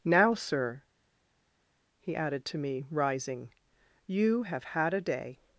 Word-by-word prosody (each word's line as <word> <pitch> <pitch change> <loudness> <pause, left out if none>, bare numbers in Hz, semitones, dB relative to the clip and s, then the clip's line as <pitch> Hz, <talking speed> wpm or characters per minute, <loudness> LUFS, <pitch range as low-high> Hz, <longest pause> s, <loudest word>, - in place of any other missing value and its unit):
"Now, 185 +7 +8
sir," 135 - -2 1.2
he - - -6
added 145 -4 -2
to 165 - -4
me, 135 -2 -4
rising, 135 -5 -2 0.5
"you 220 +5 +3
have 165 - -5
had 160 0 +1
a 195 - +1
day. 130 -7 -4
150 Hz, 130 wpm, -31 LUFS, 130-190 Hz, 1.2 s, Now